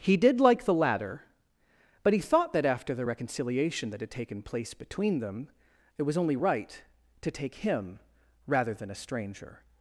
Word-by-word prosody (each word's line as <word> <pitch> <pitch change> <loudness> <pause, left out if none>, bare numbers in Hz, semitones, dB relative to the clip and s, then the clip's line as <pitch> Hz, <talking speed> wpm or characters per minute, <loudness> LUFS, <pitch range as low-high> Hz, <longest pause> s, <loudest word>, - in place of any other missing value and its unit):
He 195 0 +6
did 250 +5 +6
like 250 -2 +7
the 195 - +4
latter, 160 -2 +1 0.8
but 205 - +5
he 215 - +5
thought 320 - +3
that 150 - +2
after 135 +1 0
the 125 0 -4
reconciliation 125 +3 -2
that 105 -1 -9
had 110 - -8
taken 115 -4 -8
place 115 +3 -7
between 190 +6 -2
them 110 +7 -8 0.5
it 150 - -1
was 150 +3 0
only 160 -6 +2
right 125 - -1 0.4
to - - -2
take 135 -2 -7
him 105 - -3 0.5
rather 115 -4 +1
than 100 0 -11
a - - -10
stranger. 100 -2 -9
135 Hz, 175 wpm, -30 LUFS, 115-190 Hz, 0.8 s, like